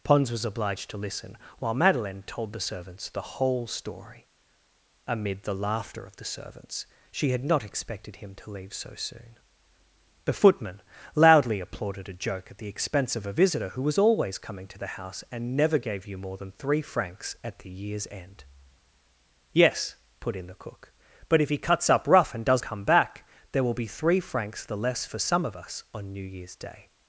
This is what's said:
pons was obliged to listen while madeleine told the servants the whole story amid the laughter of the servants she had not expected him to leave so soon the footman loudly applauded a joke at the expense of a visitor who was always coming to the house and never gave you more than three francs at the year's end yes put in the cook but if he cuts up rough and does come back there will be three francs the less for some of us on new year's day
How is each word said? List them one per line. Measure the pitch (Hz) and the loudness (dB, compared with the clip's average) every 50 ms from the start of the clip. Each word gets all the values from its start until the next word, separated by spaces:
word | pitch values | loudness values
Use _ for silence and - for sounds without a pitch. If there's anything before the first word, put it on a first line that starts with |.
| _ | _
pons | - 147 143 139 120 | 6 6 6 6 2
was | 120 110 110 | 0 -2 -4
obliged | 110 101 117 107 101 98 - - - | -4 -2 0 -2 -2 -2 -4 -6 -8
to | - | -6
listen | 101 101 98 - - - 101 - - - - - - | -6 -6 -6 -6 -8 -10 -12 -16 -16 -20 -20 -12 -6
while | 131 113 113 | -4 -2 2
madeleine | 127 160 190 170 127 107 98 95 98 98 | 4 4 4 4 4 -2 -4 -6 -8 -10
told | - - - 113 104 107 | -8 -6 -6 -6 -4 -4
the | 107 | -6
servants | - - 107 92 90 95 90 98 - - | -6 -6 -6 -8 -8 -10 -12 -12 -12 -8
the | - 104 | -6 -6
whole | - - - - 135 131 127 123 120 | -6 -6 -2 0 2 2 2 0 -2
story | 110 - - _ 107 90 95 101 110 113 123 _ _ _ _ _ _ _ _ _ _ _ _ _ _ _ _ _ | -6 -8 -8 _ -8 -10 -8 -12 -16 -18 -20 _ _ _ _ _ _ _ _ _ _ _ _ _ _ _ _ _
amid | - 120 110 104 101 95 98 - | -4 -2 -2 0 -2 -2 -2 -4
the | - 98 | -4 -2
laughter | 95 101 101 107 113 107 - - - 101 | -2 0 -2 -2 -2 -4 -6 -10 -12 -12
of | 101 - | -12 -14
the | - - | -12 -10
servants | - - - - - - - - _ - - - _ _ _ _ _ | -10 -8 -8 -10 -12 -14 -16 -14 _ -10 -10 -10 _ _ _ _ _
she | - - 156 135 | -4 -2 0 0
had | 127 123 127 | 0 -2 2
not | 147 165 135 110 | 2 2 0 0
expected | 101 - - - - 110 98 - - - | -4 -8 -8 -6 -6 -10 -10 -10 -14 -14
him | - - 98 95 | -14 -14 -14 -14
to | - - 110 | -14 -12 -10
leave | 101 98 92 95 - | -10 -10 -10 -10 -10
so | - - - - | -12 -12 -12 -10
soon | - - - - - 117 117 117 _ _ _ _ _ _ _ _ _ _ _ _ _ _ _ _ _ _ | -10 -10 -10 -10 -12 -16 -18 -20 _ _ _ _ _ _ _ _ _ _ _ _ _ _ _ _ _ _
the | - 123 | -4 2
footman | - - 196 - - 113 95 90 - _ _ - - - - - | 8 8 6 6 6 -6 -8 -8 -10 _ _ -20 -20 -20 -6 2
loudly | 151 156 160 160 151 131 123 110 98 | 6 8 10 10 8 6 4 -2 -2
applauded | 90 - - - 113 101 95 101 95 | -4 -8 -6 -6 -4 -4 -4 -6 -10
a | - 92 | -10 -10
joke | 90 - 113 98 92 - - | -6 -4 -4 -4 -6 -8 -12
at | 101 | -14
the | - 110 | -10 -10
expense | 104 98 - - - - 143 131 113 - | -10 -6 -6 -6 0 0 0 0 0 -2
of | 110 101 | -4 -4
a | 101 98 | -2 4
visitor | 139 185 185 - 123 104 92 | 4 4 4 4 0 -2 -2
who | - 127 | -2 0
was | 135 147 147 | 0 2 4
always | 196 202 226 226 185 123 98 95 | 6 6 6 4 4 0 -2 -4
coming | - - - 101 92 95 | -8 -8 -10 -10 -10 -10
to | 101 - | -12 -10
the | 101 98 92 - | -8 -8 -8 -6
house | - 92 95 - - - _ | -8 -10 -10 -10 -12 -12 _
and | 127 117 120 123 127 | -6 -4 -4 0 2
never | 139 147 160 156 | 2 4 4 4
gave | 135 - 113 104 98 92 | 2 0 0 -4 -4 -4
you | 101 98 | -8 -8
more | 92 95 95 95 | -6 -6 -8 -6
than | 95 98 95 | -8 -8 -12
three | - - - 135 147 156 | -10 -8 0 0 0 0
francs | 143 - - 131 101 87 90 - - - - - | 0 -2 -2 -2 -2 -2 -8 -10 -12 -12 -12 -8
at | - 120 - - | -10 -10 -10 -10
the | - 95 | -12 -12
year's | 92 95 101 104 104 107 104 | -10 -8 -6 -4 -4 -6 -6
end | - - 98 87 95 101 - - - - - - _ _ _ _ _ _ _ _ _ _ _ _ _ _ _ _ _ | -8 -10 -12 -14 -16 -18 -20 -20 -20 -20 -20 -20 _ _ _ _ _ _ _ _ _ _ _ _ _ _ _ _ _
yes | _ 165 170 147 - - - - - _ _ _ _ _ | _ 6 6 6 6 0 -8 -8 -10 _ _ _ _ _
put | - 120 101 | -6 -6 -6
in | 95 90 | -6 -10
the | 90 92 | -10 -14
cook | _ - - - _ - _ _ _ _ _ _ - - | _ -14 -14 -14 _ -20 _ _ _ _ _ _ -20 0
but | _ 165 156 | _ 4 4
if | 151 131 | 4 2
he | 151 | 0
cuts | - - - 175 - - - | -2 2 2 2 2 6 4
up | 135 - - | 4 4 6
rough | - 175 185 151 - - | 8 8 8 8 4 -4
and | 117 113 | -2 4
does | 131 131 123 | 4 4 4
come | - - 110 101 98 | 2 -4 -8 -4 2
back | 131 165 175 135 - - - - _ - - - _ | 4 6 6 4 2 -4 -20 -20 _ -20 -20 -20 _
there | - 139 131 | 0 2 2
will | 120 117 | 2 0
be | 120 117 | -2 -4
three | 104 - - 156 165 180 190 | -6 -6 2 4 4 4 4
francs | 175 - - 120 104 104 107 - - | 0 -2 -4 -4 -4 -4 -8 -12 -8
the | - 110 | -6 -4
less | 101 110 123 123 - - | -2 -2 -2 -2 -2 -8
for | - - 107 | -6 -6 -4
some | - - 170 180 165 | -2 0 0 0 0
of | 117 101 | -2 -6
us | 90 87 - - - - _ - | -8 -12 -12 -12 -14 -14 _ -10
on | 107 98 98 | -10 -8 -8
new | 98 98 95 | -8 -8 -8
year's | 95 95 92 90 87 - | -8 -8 -10 -12 -12 -14
day | _ - - - 95 98 _ _ _ _ | _ -14 -14 -14 -16 -20 _ _ _ _